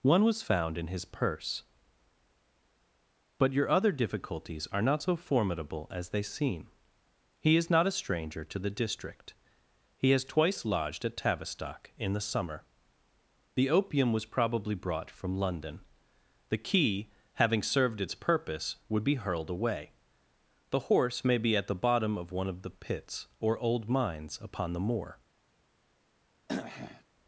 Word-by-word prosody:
One 165 Hz, +10 st, +7 dB
was 225 Hz, 0 st, +4 dB
found 85 Hz, -, 0 dB
in 85 Hz, -1 st, -4 dB
his 90 Hz, 0 st, -4 dB
purse. -, -, -2 dB, 1.7 s
But 135 Hz, 0 st, +5 dB
your 140 Hz, +2 st, +2 dB
other 205 Hz, +2 st, +5 dB
difficulties 85 Hz, -, -4 dB
are 100 Hz, -, +1 dB
not 145 Hz, +5 st, +2 dB
so 180 Hz, +2 st, +2 dB
formidable 90 Hz, -, -1 dB
as 90 Hz, -1 st, -6 dB
they 105 Hz, -, 0 dB
seem. 105 Hz, -, -3 dB, 0.7 s
He 155 Hz, +1 st, +6 dB
is 165 Hz, +1 st, +1 dB
not 165 Hz, +2 st, +7 dB
a 195 Hz, -, 0 dB
stranger 80 Hz, -1 st, -3 dB
to 100 Hz, -, -6 dB
the 100 Hz, +2 st, -1 dB
district. 110 Hz, +1 st, -5 dB, 0.6 s
He 130 Hz, -, +5 dB
has 135 Hz, -1 st, +5 dB
twice 155 Hz, +4 st, +2 dB
lodged 80 Hz, -8 st, -1 dB
at -, -, -3 dB
Tavistock -, -, -3 dB
in 95 Hz, -, -1 dB
the 105 Hz, -, -1 dB
summer. 85 Hz, -7 st, -3 dB, 0.9 s
The 135 Hz, +2 st, +3 dB
opium 150 Hz, -, +4 dB
was 110 Hz, 0 st, -1 dB
probably 115 Hz, -3 st, 0 dB
brought 90 Hz, -3 st, -4 dB
from 95 Hz, 0 st, -5 dB
London. 85 Hz, -6 st, -3 dB, 0.7 s
The 110 Hz, -, 0 dB
key, 110 Hz, -, +2 dB, 0.2 s
having 115 Hz, -2 st, +4 dB
served 125 Hz, -6 st, +3 dB
its 95 Hz, -4 st, -2 dB
purpose, 80 Hz, 0 st, 0 dB
would 110 Hz, -1 st, +1 dB
be 145 Hz, +4 st, +3 dB
hurled 90 Hz, -, -3 dB
away. 110 Hz, +5 st, -2 dB, 0.8 s
The -, -, +1 dB
horse 125 Hz, +1 st, +3 dB
may 125 Hz, -1 st, +5 dB
be 110 Hz, -1 st, +3 dB
at 100 Hz, -1 st, -1 dB
the 95 Hz, -3 st, -3 dB
bottom 115 Hz, -4 st, +3 dB
of 85 Hz, 0 st, -9 dB
one 95 Hz, +1 st, -2 dB
of 90 Hz, -1 st, -7 dB
the -, -, -8 dB
pits -, -, -7 dB
or 110 Hz, +1 st, +2 dB
old 115 Hz, -2 st, -1 dB
mines 90 Hz, -, -1 dB
upon 85 Hz, -, -4 dB
the 85 Hz, -, -3 dB
moor." 105 Hz, 0 st, -2 dB
105 Hz, 150 wpm, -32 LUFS, 90-130 Hz, 1.7 s, One